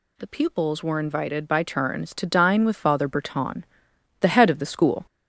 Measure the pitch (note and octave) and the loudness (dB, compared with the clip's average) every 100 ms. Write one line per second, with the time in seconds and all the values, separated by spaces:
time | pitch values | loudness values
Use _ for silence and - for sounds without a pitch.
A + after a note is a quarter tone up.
0 | _ _ - - D#4+ - D#3 D#3 D#3+ D#3 | _ _ -16 -4 -4 -2 -4 -4 -4 -4
1 | D3+ D3+ D3 D3+ D3+ D#3 E3+ D3 C3+ D3 | -2 -4 -4 -6 -2 -2 0 -4 -4 -4
2 | D#3+ - F3 F3+ F3 G#3 A3+ G#3 D#3 C#3+ | -10 -8 0 2 4 4 0 0 0 2
3 | C#3+ C#3+ - C#3+ C3 - - _ _ _ | 0 -2 -4 -4 -4 -8 -14 _ _ _
4 | _ _ F3+ A#3+ A3 D3 - - D#3 - | _ _ 2 6 6 4 -6 2 2 2
5 | - _ | -10 _